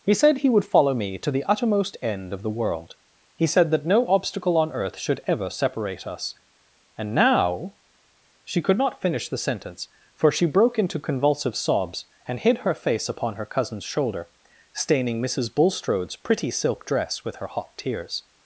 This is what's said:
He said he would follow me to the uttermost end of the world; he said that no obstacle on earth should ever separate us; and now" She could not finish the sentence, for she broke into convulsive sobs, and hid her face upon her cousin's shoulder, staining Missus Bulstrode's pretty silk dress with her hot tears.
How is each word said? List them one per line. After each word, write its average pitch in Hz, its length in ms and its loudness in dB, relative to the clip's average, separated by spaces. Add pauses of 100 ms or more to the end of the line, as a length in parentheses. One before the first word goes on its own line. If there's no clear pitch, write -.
He 208 100 4
said 302 260 6
he 269 100 4
would 220 160 6
follow 143 280 6
me 101 260 -2
to - 120 -2
the 135 120 0
uttermost 208 580 0
end 98 320 -4
of 98 80 -6
the 110 80 -4
world; 101 460 -4 (400)
he 165 100 0
said 165 240 4
that 147 160 0
no 208 220 2
obstacle 185 500 0
on 156 140 2
earth 101 260 -2
should - 300 -2
ever 107 240 -2
separate 104 560 -4
us; - 260 -8 (640)
and 107 160 -4
now" 147 640 0 (680)
She - 200 -2
could 196 160 2
not 269 200 -2
finish 160 300 -2
the 131 80 -6
sentence, 98 520 -8 (260)
for 156 160 4
she 170 160 2
broke 196 320 4
into 180 200 -2
convulsive 139 560 0
sobs, 95 500 -2 (220)
and 123 120 -6
hid - 260 2
her 175 80 2
face 123 360 -2
upon 113 260 -4
her 107 100 -6
cousin's 110 380 -4
shoulder, 104 480 -4 (420)
staining 123 480 0
Missus 123 300 -2
Bulstrode's 131 640 0
pretty - 340 -2
silk 117 340 -2
dress - 400 -4
with 110 120 -8
her - 100 -8
hot - 320 -8
tears. 95 460 -6 (220)